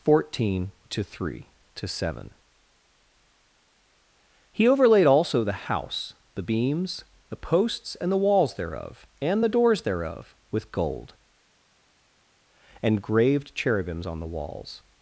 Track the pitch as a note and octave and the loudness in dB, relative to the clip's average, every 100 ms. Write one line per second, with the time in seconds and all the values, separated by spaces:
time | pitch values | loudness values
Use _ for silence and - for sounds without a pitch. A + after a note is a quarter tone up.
0 | - D3+ - - A2 F#2 F#2 _ _ - | 6 4 2 -2 0 0 -4 _ _ -6
1 | G2+ - F2+ A#1 - _ _ - F#2+ - | -6 -6 -6 -6 -16 _ _ -12 -8 -4
2 | F2 A#1 G1+ - _ _ _ _ _ _ | -4 -6 -14 -20 _ _ _ _ _ _
3 | _ _ _ _ _ _ _ _ _ _ | _ _ _ _ _ _ _ _ _ _
4 | _ _ _ _ _ - A3+ C#4 B3+ G#3+ | _ _ _ _ _ 2 4 6 6 8
5 | D#3 C#3 E3+ B2+ G#2 F#2+ - F#2 - - | 8 6 4 0 0 -4 -4 -4 -4 -10
6 | - - _ - F#2 A2+ B2+ D#3 F#3 - | -12 -18 _ -10 -2 0 0 -2 -4 -8
7 | - _ _ - - E3+ A#3 - - - | -14 _ _ -14 0 0 2 -4 -12 -6
8 | F3+ F#3+ G3 G3+ C#3+ - E2+ B1+ G1+ - | -2 0 2 2 2 -2 -6 -6 -10 -16
9 | - _ D3 G#3 A3+ A#3 A#3 G#3+ - F2+ | -20 _ -2 0 2 2 2 2 0 -2
10 | E2 - - _ _ G#2+ - - D#2 B1+ | -4 -8 -16 _ _ -6 -4 -4 -2 -4
11 | B1 _ _ _ _ _ _ _ _ _ | -12 _ _ _ _ _ _ _ _ _
12 | _ _ _ _ _ _ _ - A2+ G#2+ | _ _ _ _ _ _ _ -4 0 0
13 | - A2 B2 C#3+ C#3 - C3+ G#2+ F2 E2 | 2 2 4 2 -4 -4 -2 0 -2 -6
14 | F2+ E2 E2 E2 C#2+ - - - _ _ | -6 -8 -8 -8 -8 -10 -14 -18 _ _